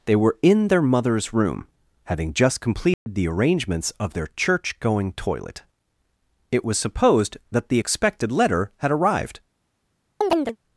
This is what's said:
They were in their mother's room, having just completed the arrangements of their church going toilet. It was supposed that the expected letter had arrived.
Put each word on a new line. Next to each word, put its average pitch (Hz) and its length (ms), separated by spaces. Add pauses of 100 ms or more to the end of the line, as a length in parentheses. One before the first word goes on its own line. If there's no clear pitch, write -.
They 104 100
were 107 260
in 208 260
their 185 140
mother's 123 520
room, 98 340 (380)
having 80 280
just 127 260
completed 117 560
the 95 120
arrangements 95 720
of 95 140
their 80 220
church - 440
going 104 340
toilet. 57 500 (880)
It 123 140
was 110 120
supposed 120 600 (140)
that - 180
the 120 100
expected 117 540
letter 123 460
had 143 140
arrived. 160 500 (1400)